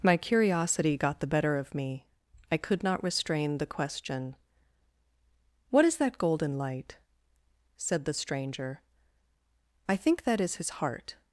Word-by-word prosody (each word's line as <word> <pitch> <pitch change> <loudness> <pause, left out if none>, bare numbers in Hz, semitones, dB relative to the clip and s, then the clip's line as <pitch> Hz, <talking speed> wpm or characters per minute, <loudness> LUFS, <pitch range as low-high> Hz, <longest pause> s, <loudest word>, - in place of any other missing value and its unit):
My 180 -3 +7
curiosity 170 -7 +3
got 145 +1 0
the 150 - -3
better 150 0 +2
of 140 +1 -7
me; 135 -2 -6 0.4
I 160 - +4
could 190 +3 -1
not 185 -2 0
restrain 155 -5 0
the 150 - -2
question, 135 -2 -5 1.4
"What 285 +4 +8
is 330 -1 +5
that 270 -5 +1
golden 160 -4 0
light?" 135 -1 -7 0.8
Said 165 -5 -2
the 155 - -1
stranger: 135 -2 -5 1.1
"I 195 - +4
think 320 - +2
that 230 -4 +2
is 180 0 0
his 170 -4 -3
heart." - - -5
155 Hz, 145 wpm, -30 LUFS, 140-185 Hz, 1.4 s, What